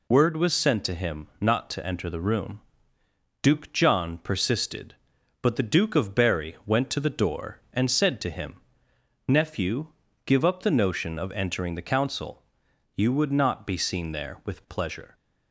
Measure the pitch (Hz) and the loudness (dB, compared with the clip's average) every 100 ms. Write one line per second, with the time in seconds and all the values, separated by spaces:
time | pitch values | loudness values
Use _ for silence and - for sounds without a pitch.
0 | _ 127 160 156 170 - 151 113 - 85 | _ 6 6 2 0 2 2 2 -2 -4
1 | 90 76 78 _ 107 113 - - 92 90 | -4 -6 -12 _ 0 0 -2 -8 -6 -6
2 | 87 82 92 110 - 104 _ _ _ _ | -4 -4 -2 -2 -4 -12 _ _ _ _
3 | _ _ _ _ 131 151 - - 165 98 | _ _ _ _ 2 2 -2 2 2 2
4 | 85 85 - 95 - 117 - - - - | -2 -6 -4 -2 0 -2 -2 -8 -12 -20
5 | _ _ _ _ 123 113 110 160 220 160 | _ _ _ _ 0 0 2 2 4 2
6 | 101 98 120 87 78 - 101 110 131 - | 0 2 2 2 -4 -12 0 0 2 -2
7 | 143 - 95 73 - - _ 123 131 - | -4 0 -2 -2 -10 -14 _ -4 -2 0
8 | 196 120 90 82 73 - _ _ _ _ | 0 -2 -8 -6 -10 -12 _ _ _ _
9 | _ _ - 143 156 - 92 120 160 _ | _ _ 0 2 2 -2 -2 -2 -6 _
10 | _ _ - 135 165 180 214 139 95 87 | _ _ 2 4 4 2 2 4 2 0
11 | 82 80 95 101 95 - 90 85 - 135 | -4 -6 -6 -2 -4 -2 -4 -4 -2 0
12 | 139 - - - _ _ _ _ _ - | 0 -4 -10 -12 _ _ _ _ _ 0
13 | 110 135 147 139 135 - - 92 - 90 | 0 2 0 2 2 0 -6 -4 -2 -4
14 | 82 76 69 82 - 92 _ - 82 - | -4 -6 -8 -8 -10 -10 _ -6 -6 -6
15 | - _ _ _ _ | -16 _ _ _ _